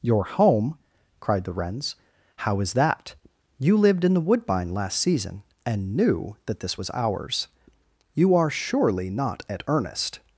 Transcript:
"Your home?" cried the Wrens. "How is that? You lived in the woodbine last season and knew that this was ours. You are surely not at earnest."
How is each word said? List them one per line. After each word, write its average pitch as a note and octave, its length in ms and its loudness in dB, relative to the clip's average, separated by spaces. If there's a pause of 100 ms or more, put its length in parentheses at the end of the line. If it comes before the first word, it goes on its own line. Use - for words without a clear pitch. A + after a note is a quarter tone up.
"Your A2 220 2
home?" C#3+ 540 2 (420)
cried G2 240 0
the F#2 100 -8
Wrens. F#2 420 -6 (420)
"How G2+ 220 0
is G2 140 -2
that? C#3 420 0 (440)
You F3 180 4
lived G3+ 260 4
in F3+ 100 4
the F3+ 80 2
woodbine G2 520 0
last G2 260 -4
season G2+ 440 -2 (220)
and G2+ 300 -2
knew G#2+ 400 0 (120)
that G#2+ 140 -6
this - 180 -6
was F#2+ 140 -8
ours. - 580 -4 (640)
You F#3 200 6
are E3 160 4
surely G2 600 0
not A#2 380 -4
at G2 180 -6
earnest." - 540 -2 (160)